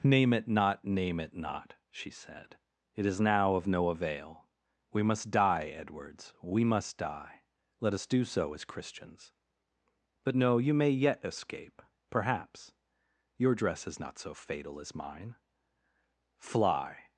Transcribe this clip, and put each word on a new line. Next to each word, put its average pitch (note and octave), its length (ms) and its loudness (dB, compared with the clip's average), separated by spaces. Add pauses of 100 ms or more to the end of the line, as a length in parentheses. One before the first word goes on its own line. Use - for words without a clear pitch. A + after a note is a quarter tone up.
"Name C3 300 6
it A2 140 0
not G2+ 380 2
name F#2 340 0
it D#2+ 160 -8
not," D2 400 -10 (140)
she - 200 -14
said. - 480 -18 (380)
"It G2+ 100 0
is G2 160 2
now G2+ 340 6
of F2+ 120 0
no F2 220 2
avail. E2 580 -6 (440)
We G#2 120 0
must G#2+ 280 0
die, F#2+ 420 4
Edwards, D2+ 680 -16
we F#2+ 220 0
must A2 340 0
die D2 440 -10 (400)
let G#2 140 0
us F#2+ 100 -6
do B2+ 180 2
so E2 300 -2
as D2+ 100 -14
Christians. - 680 -16 (920)
But B2+ 140 0
no B2 220 4
you C3+ 160 2
may D3 180 4
yet C3+ 320 0
escape, - 580 -10 (300)
perhaps. A2 640 -2 (640)
Your B2+ 180 4
dress G2 320 -2
is D#2+ 140 -10
not C#2+ 180 -12
so D#2 160 -10
fatal D2 460 -10
as - 140 -16
mine. D#2+ 420 -12 (1000)
Fly! D2+ 680 0 (120)